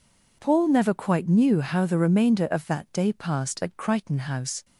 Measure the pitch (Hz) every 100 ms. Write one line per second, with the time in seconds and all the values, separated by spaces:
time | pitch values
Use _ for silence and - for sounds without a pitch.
0 | _ _ _ _ - 311 339 262 214 185
1 | - 170 170 190 269 180 139 170 185 170
2 | 170 190 240 214 165 - - 151 - -
3 | 196 - 170 139 135 - 170 - - 208
4 | - 139 131 131 127 - _